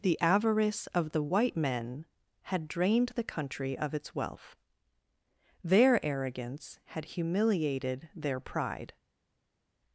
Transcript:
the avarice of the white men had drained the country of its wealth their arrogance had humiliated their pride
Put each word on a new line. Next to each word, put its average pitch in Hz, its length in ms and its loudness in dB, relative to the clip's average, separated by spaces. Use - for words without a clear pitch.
the 180 180 2
avarice 214 680 2
of 160 240 0
the 156 100 0
white 185 340 0
men 127 500 -2
had 165 240 -4
drained 214 420 2
the 233 140 -4
country 139 540 -4
of 147 180 -2
its - 220 -6
wealth - 400 -6
their 226 440 6
arrogance 135 800 -6
had 156 200 -6
humiliated 160 1080 0
their 143 240 -2
pride - 540 -4